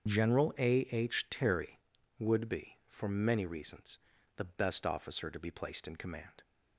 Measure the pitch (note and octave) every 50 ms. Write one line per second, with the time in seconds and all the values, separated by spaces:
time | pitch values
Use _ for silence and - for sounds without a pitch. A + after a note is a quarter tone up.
0 | _ G#2+ G2+ G#2+ A2 A2+ A#2+ C3 D3+ - - - B2+ A#2+ B2 C3 C3 - B2 A2+
1 | A#2 A#2+ - - - _ - - C3+ A2 F#2 E2 D#2 - - _ _ _ _ _
2 | _ _ _ _ A2+ A2 A2+ A2 A#2 A2 F#2+ D#2 - - - _ _ _ - -
3 | A2 G2+ G2+ G2+ G#2 A2+ A#2 A2 F#2+ E2+ E2 D#2 C#2 - - B1 _ - - -
4 | _ _ _ _ _ _ _ - G2+ F2+ _ - G2+ F#2 - - - F2 D#2 D#2
5 | - D#2+ D2+ - - D#2 - D#2 D#2+ E2+ - - E2 - - - - D#2 D#2+ -
6 | - F#2 E2 D2+ D#2 - _ - - _ _ _ _ _ _